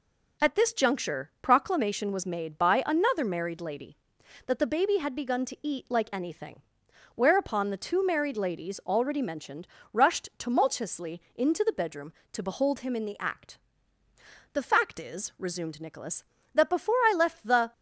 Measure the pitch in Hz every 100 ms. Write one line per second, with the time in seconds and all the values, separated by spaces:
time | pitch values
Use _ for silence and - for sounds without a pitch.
0 | _ _ _ _ 294 - 440 - 254 277
1 | - 139 147 _ - 254 - 175 208 202
2 | 202 196 185 170 160 151 175 220 - 311
3 | 427 381 226 175 170 165 170 143 135 -
4 | _ _ _ - - 247 269 311 403 403
5 | 285 254 254 254 247 - 294 269 - 233
6 | 220 190 180 156 151 - _ _ _ _
7 | - - 254 381 - 214 202 196 - 349
8 | 381 320 294 214 190 165 170 196 - 208
9 | 254 285 226 160 - 147 - - - 208
10 | 285 - - _ 247 247 494 - 202 -
11 | 170 175 _ - 269 320 415 285 165 147
12 | 143 _ _ - 185 - 277 277 254 240
13 | 214 202 180 - - - _ _ _ _
14 | _ _ - - _ 285 - 453 427 -
15 | 135 170 - _ 180 175 160 151 160 -
16 | 127 - _ _ _ 285 311 359 - 494
17 | 453 359 330 - 208 240 226 _